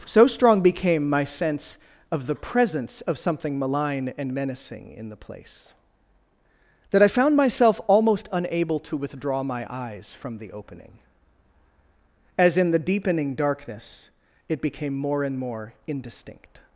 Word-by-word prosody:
So 225 +2 +8
strong 235 -5 +5
became 175 -5 +2
my 145 0 +2
sense 145 +1 -2 0.3
of 145 -6 -4
the 150 - -2
presence 160 - -1
of 170 -5 -3
something 155 -2 -3
malign 135 -1 -2
and 135 -3 -5
menacing 135 -1 -7
in 110 -1 -13
the 105 - -14
place, - - -17 1.2
that 195 - +4
I 205 - +10
found 255 +8 +3
myself 245 -5 +4
almost 210 +1 +4
unable 170 -3 -1
to 155 0 -6
withdraw 140 -1 -5
my 125 -3 -5
eyes 120 -6 -10
from 120 -5 -11
the 110 -3 -15
opening, 105 +1 -17 1.4
as 180 -1 +5
in 180 -2 +3
the 165 - +3
deepening 170 -6 -1
darkness 140 -6 -5 0.4
it 160 -4 -3
became 145 -1 -4
more 145 +1 -2
and 135 -2 -4
more 115 -3 -8
indistinct. 135 -6 -11
145 Hz, 145 wpm, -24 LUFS, 135-180 Hz, 1.4 s, I